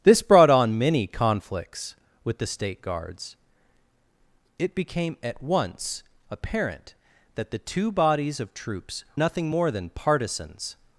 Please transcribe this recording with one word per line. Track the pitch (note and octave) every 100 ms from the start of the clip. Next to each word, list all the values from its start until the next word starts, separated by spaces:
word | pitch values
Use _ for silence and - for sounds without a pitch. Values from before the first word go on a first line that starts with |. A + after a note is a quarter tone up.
This | - A3
brought | - G3 D#3
on | C3 A#2 A2
many | C3+ D#3
conflicts | G2 - A#2 G#2+ - F#2 - - - - _ _
with | A#2 A2
the | A#2
State | - G2+ F#2
Guards. | F#2+ E2+ E2 F2 - - _ _ _ _ _ _ _ _ _ _ _ -
It | F3+
became | - F3+ F3 E3+ -
at | A#2+ -
once | C3+ F3+ F#2+ - - - _ _ _
apparent | - - A3 C#3+ D#2+ - _ _ _ _
that | - A2
the | A2+
two | - F3 A3
bodies | F#3+ D#3+ D3+ D3 C#3+
of | G#2+
troops | - - F#2+ - - -
nothing | - E3 - D#3+
more | D#3+ E3+
than | G#2 F2
partisans. | - - D3+ A2 - D2+ - - - _